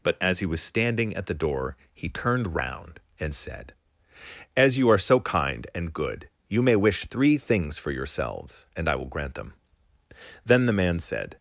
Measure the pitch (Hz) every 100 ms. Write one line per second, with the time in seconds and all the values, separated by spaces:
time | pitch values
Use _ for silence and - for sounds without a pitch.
0 | - - 92 90 92 82 - 110 117 113
1 | 110 98 95 78 78 67 65 - _ -
2 | - - 120 123 104 82 65 64 - -
3 | _ _ 76 76 - - - _ _ _
4 | _ - - - - - 135 127 123 104
5 | - 127 - 90 69 60 - 87 85 78
6 | 67 50 - _ _ 107 127 110 104 95
7 | - 117 143 147 - 110 76 - 78 67
8 | 67 - 62 50 - - - - 80 67
9 | 65 76 71 - 53 - _ _ _ _
10 | _ - - - 113 123 123 101 90 85
11 | - 58 50 -